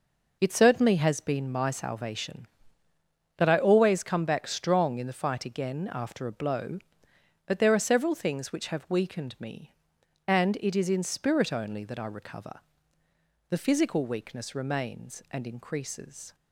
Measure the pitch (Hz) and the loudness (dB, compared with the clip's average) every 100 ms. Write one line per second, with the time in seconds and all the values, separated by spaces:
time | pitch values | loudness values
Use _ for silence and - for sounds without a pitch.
0 | _ _ _ _ 190 - 233 240 240 180 | _ _ _ _ 0 6 6 8 4 6
1 | 156 143 - 139 135 127 131 131 131 113 | 4 2 -2 -2 -2 0 -2 -2 -8 -6
2 | 117 110 - - 127 _ - _ _ _ | -8 -8 -10 -12 -20 _ -20 _ _ _
3 | _ _ _ _ 160 165 196 214 220 185 | _ _ _ _ 4 6 6 6 6 2
4 | - 175 165 151 - - - 180 160 123 | 0 -2 0 -2 -2 -6 2 2 2 -2
5 | 127 - 147 123 127 117 131 139 190 131 | -8 -4 -4 -4 -6 -6 -6 -4 -6 -6
6 | 117 - 123 110 147 127 107 175 _ _ | -8 -6 -8 -4 -2 -2 -4 -10 _ _
7 | _ _ _ _ - 190 220 214 - 240 | _ _ _ _ -6 2 4 4 4 2
8 | 320 320 170 139 131 - - 160 - 180 | 2 -2 -2 -4 -6 -8 -6 -6 0 0
9 | 190 - 131 - 113 - - _ _ _ | 0 -4 -10 -10 -12 -12 -18 _ _ _
10 | _ _ - 190 185 208 202 196 185 190 | _ _ 0 2 2 0 0 0 0 0
11 | 175 - 269 311 196 123 107 104 104 120 | -2 -2 0 2 0 -2 -4 -8 -8 -8
12 | 110 104 - 107 98 - _ _ _ _ | -8 -10 -12 -14 -14 -18 _ _ _ _
13 | _ _ _ _ _ 170 - 285 247 160 | _ _ _ _ _ -2 0 2 2 0
14 | 123 117 - 123 - 139 135 143 120 107 | -2 -4 -6 -12 -8 -6 -2 -2 -4 -10
15 | 120 - _ 139 120 120 - 151 135 - | -16 -18 _ -8 -8 -12 -8 -8 -6 -12
16 | - - - _ _ | -14 -18 -20 _ _